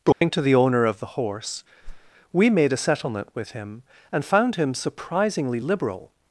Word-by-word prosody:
Going 170 -1 +4
to 165 - 0
the 135 -2 +4
owner 125 -2 +5
of 110 -3 -1
the - - -8
horse, 110 -5 -6 0.7
we 195 +7 +6
made 155 - +4
a - - +1
settlement 120 -8 -2
with 115 -4 -8
him, 105 0 -13 0.3
and 150 -2 -2
found 215 +5 +3
him 145 -6 -1
surprisingly 165 - -2
liberal. 130 - -4
135 Hz, 170 wpm, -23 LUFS, 115-175 Hz, 0.7 s, we